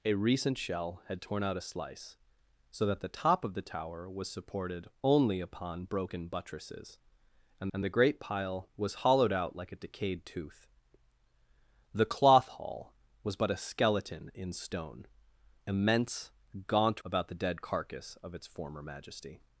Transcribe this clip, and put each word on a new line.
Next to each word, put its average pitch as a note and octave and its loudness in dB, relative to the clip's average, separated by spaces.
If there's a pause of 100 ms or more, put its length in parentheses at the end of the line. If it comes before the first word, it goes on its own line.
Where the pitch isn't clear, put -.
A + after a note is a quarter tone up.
A G#2+ 4
recent B2 2
shell F2 -4
had F#2+ -6
torn G2+ -2
out F#2+ 0
a F2+ -4
slice - -10 (540)
so - 0
that G2+ 0
the F2+ -6
top E3+ 4
of G2 -4
the F#2+ -4
tower E2+ -8
was F#2+ -4
supported F2+ -6 (160)
only C3+ 6
upon F2 -6
broken F#2 -2
buttresses, - -10 (640)
and F#2+ -4
and G2 -2
the G2 0
great B2 4
pile F#2+ -4
was G2+ -2
hollowed C3 6
out F2+ 0
like F2+ -8
a - -12
decayed F#2 -4
tooth. - -10 (1300)
The G#2+ 6
Cloth C3 8
Hall - -10 (300)
was G2+ -2
but G#2 0
a F#2 0
skeleton F#2 0
in F#2 -6
stone, D2+ -8 (580)
immense G#2+ 2 (360)
gaunt A2 4
about F#2 -2
the F2+ -8
dead F2 -2
carcass - -6
of F2 -10
its E2 -12
former D2 -10
majesty. C#2+ -12 (200)